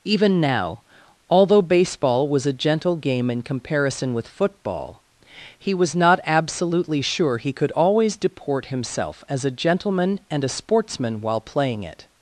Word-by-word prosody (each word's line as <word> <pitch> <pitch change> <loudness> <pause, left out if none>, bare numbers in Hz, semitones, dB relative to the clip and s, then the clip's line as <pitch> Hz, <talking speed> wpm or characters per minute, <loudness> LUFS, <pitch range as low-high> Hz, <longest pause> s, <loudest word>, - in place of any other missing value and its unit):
Even 205 -2 +3
now, 135 -7 -1 0.5
although 195 +4 +7
baseball 175 -7 +2
was 145 -1 0
a 140 - +1
gentle 155 +6 0
game 130 -5 -1
in 120 0 -3
comparison 135 0 -2
with 115 -1 -5
football, 200 0 -5 0.6
he 195 -1 -3
was 180 -2 +1
not 175 +1 +6
absolutely 160 0 0
sure 135 -1 0
he 135 +5 -4
could 145 +2 -2
always 205 +6 +3
deport 145 - -3
himself 125 -4 -6
as 140 -2 -4
a 140 - +1
gentleman 180 +7 0
and 145 -2 -2
a - - +1
sportsman 135 - -2
while 110 0 -2
playing 130 -8 -3
it. 80 - -16
150 Hz, 150 wpm, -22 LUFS, 130-185 Hz, 0.6 s, although